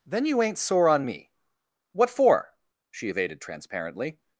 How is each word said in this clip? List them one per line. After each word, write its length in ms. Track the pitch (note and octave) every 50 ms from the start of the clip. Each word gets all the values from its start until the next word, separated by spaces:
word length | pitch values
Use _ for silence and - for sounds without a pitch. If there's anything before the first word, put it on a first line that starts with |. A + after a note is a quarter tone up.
| _
"Then 200 | - D#3+ A3+ C#4
you 160 | D#4 C#4+ A#3+
ain't 160 | A3+ G#3+ F#3+
sore 320 | - - - F#3+ F3+ F3 D#3+
on 180 | D3+ C#3+ C3+
me?" 280 | B2 G#2 - - _ _ _ _ _ _ _ _ _ _ _ _ _
"What 180 | _ F3+ A#3+ A#3+
for?" 480 | - - C#4 A#3 C#3+ - - _ _ _ _ _ _ _ _ _
she 180 | - - A#2
evaded 320 | G#2 F2 F#2+ F#2 E2 D#2+ -
transparently. 800 | - - D#2+ D2+ D2 _ G2+ F#2 E2 E2+ D#2+ F2+ B2+ D#3 D#3 _ _ _ _